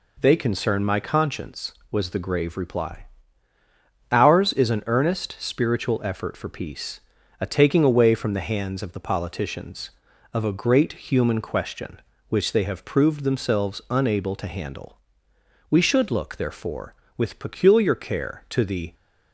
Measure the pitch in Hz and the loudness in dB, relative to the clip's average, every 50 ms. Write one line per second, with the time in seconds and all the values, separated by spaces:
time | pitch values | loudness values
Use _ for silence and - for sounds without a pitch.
0 | _ _ _ - - 131 156 156 - 120 98 - - 110 101 98 101 101 101 104 | _ _ _ 0 4 4 4 4 2 -2 -2 -2 -2 -2 0 0 0 0 0 -2
1 | - - - 156 156 147 - - - 57 - - - - _ _ _ _ - 107 | -2 0 0 0 0 0 -4 -8 -12 -12 -14 -14 -14 -14 _ _ _ _ -4 -4
2 | 95 87 - 98 87 92 90 87 85 85 - 98 90 - - 92 80 78 - - | -4 -2 -4 -6 -4 -2 -2 -2 -2 -4 -4 -6 -8 -6 -6 -6 -6 -6 -10 -14
3 | - - - _ _ _ _ _ _ _ _ _ _ _ _ _ _ _ _ _ | -18 -20 -20 _ _ _ _ _ _ _ _ _ _ _ _ _ _ _ _ _
4 | _ _ 123 120 123 147 160 185 202 196 - - 127 110 113 107 - 113 117 127 | _ _ 4 6 6 8 6 6 2 0 2 2 2 2 2 -2 -2 0 0 2
5 | 143 165 185 - - - - - - - - - 120 117 120 117 - - 113 104 | 2 0 -2 -4 -8 -14 -12 -12 -12 -10 -2 -2 0 0 0 0 0 -2 -2 -2
6 | 107 101 90 - - 90 - - - 95 - - 90 78 71 - - - - - | -2 -6 -6 -4 -8 -8 -8 -8 -12 -12 -8 -8 -8 -8 -8 -10 -12 -12 -12 -14
7 | _ _ _ _ _ _ _ _ - - - - 147 143 - 170 151 135 120 120 | _ _ _ _ _ _ _ _ -6 -2 4 4 4 6 6 6 6 6 6 6
8 | 117 113 113 - - 113 101 95 90 - 113 101 98 95 95 92 104 87 - 90 | 6 6 4 4 0 -2 -2 -2 -4 -4 -4 -4 -4 -4 -6 -6 -8 -10 -10 -12
9 | - - 101 87 87 85 - - 104 - - - - - - - - - _ _ | -6 -2 -2 -2 -2 -4 -4 -6 -6 -6 -6 -10 -12 -12 -14 -14 -16 -16 _ _
10 | _ _ _ _ _ _ - 117 107 110 98 101 - 120 123 139 160 - - - | _ _ _ _ _ _ -4 -2 -2 -2 -4 -2 2 4 6 6 4 2 -4 -18
11 | - - 135 127 123 120 113 110 107 - - 98 87 - - - - - - - | -6 0 2 2 4 2 0 -2 -4 -2 -4 -4 -2 -4 -10 -12 -12 -12 -14 -18
12 | _ _ _ _ _ _ 117 104 - - - 113 95 98 98 - _ - - 131 | _ _ _ _ _ _ -2 -2 -2 0 0 0 0 0 -6 -8 _ -2 2 4
13 | 143 156 151 147 139 135 135 131 - - 113 104 101 98 98 - - _ 123 131 | 4 4 2 0 -2 -2 -2 -2 -2 -2 0 0 0 -4 -6 -10 -8 _ -2 0
14 | 139 120 104 101 90 98 98 - - 98 78 92 78 69 69 50 - - _ _ | 2 2 0 0 -2 -4 -6 -6 -8 -8 -8 -8 -8 -8 -10 -12 -16 -18 _ _
15 | _ _ _ _ _ _ _ _ _ _ _ _ _ _ 147 170 175 - - 262 | _ _ _ _ _ _ _ _ _ _ _ _ _ _ 2 2 4 4 2 2
16 | 247 - 120 98 73 - - - - 76 - - - 90 76 62 50 - _ _ | 2 2 -2 -4 -4 -6 -8 -8 -6 -8 -8 -8 -8 -8 -6 -6 -10 -14 _ _
17 | _ _ _ - 117 - - _ - - - - - 190 208 226 214 175 127 - | _ _ _ -4 -4 -4 -4 _ -12 -12 -4 4 6 6 6 6 4 2 0 -2
18 | - - 107 82 67 50 - - _ _ - 127 113 90 98 90 82 80 _ _ | -2 -6 -4 -4 -4 -8 -10 -14 _ _ -2 -2 0 0 -2 -6 -6 -8 _ _
19 | _ _ _ _ _ _ | _ _ _ _ _ _